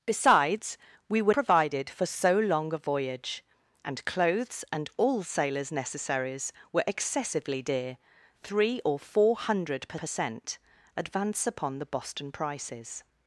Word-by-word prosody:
Besides, 215 Hz, -3 st, +5 dB, 0.3 s
we 220 Hz, +1 st, +3 dB
were 215 Hz, 0 st, +5 dB
provided 160 Hz, -, +4 dB
for 185 Hz, -, -2 dB
so 185 Hz, +2 st, +3 dB
long 160 Hz, -7 st, +1 dB
a -, -, 0 dB
voyage, 140 Hz, -4 st, -3 dB, 0.4 s
and 140 Hz, -3 st, -7 dB
clothes, 185 Hz, +7 st, +1 dB
and 150 Hz, -2 st, -4 dB
all 245 Hz, -5 st, +3 dB
sailors' 140 Hz, -3 st, -1 dB
necessaries, 135 Hz, -1 st, -3 dB, 0.2 s
were 170 Hz, -, +2 dB
excessively 200 Hz, -, -1 dB
dear 130 Hz, -2 st, -3 dB, 0.4 s
three 210 Hz, +4 st, +1 dB
or 145 Hz, -1 st, +1 dB
four 215 Hz, +8 st, +4 dB
hundred 175 Hz, -13 st, -2 dB
per 160 Hz, -, -9 dB
per 160 Hz, 0 st, -7 dB
cent. 115 Hz, -6 st, -4 dB, 0.4 s
advance 205 Hz, +4 st, -1 dB
upon 145 Hz, -, -3 dB
the 150 Hz, -, -6 dB
Boston 140 Hz, +1 st, -6 dB
prices. 145 Hz, -6 st, -7 dB
155 Hz, 135 wpm, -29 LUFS, 140-205 Hz, 0.4 s, Besides